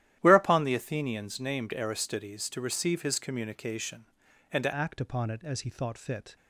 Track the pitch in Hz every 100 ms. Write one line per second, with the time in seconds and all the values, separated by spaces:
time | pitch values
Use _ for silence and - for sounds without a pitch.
0 | _ _ 175 190 190 165 143 123 - 151
1 | 139 107 104 - 131 139 110 - 110 107
2 | - 107 104 104 - - 123 - 175 170
3 | 147 - - 127 107 107 120 110 - 120
4 | 110 _ _ - _ 143 135 139 160 -
5 | 123 127 117 113 156 127 123 - 120 113
6 | - 110 - -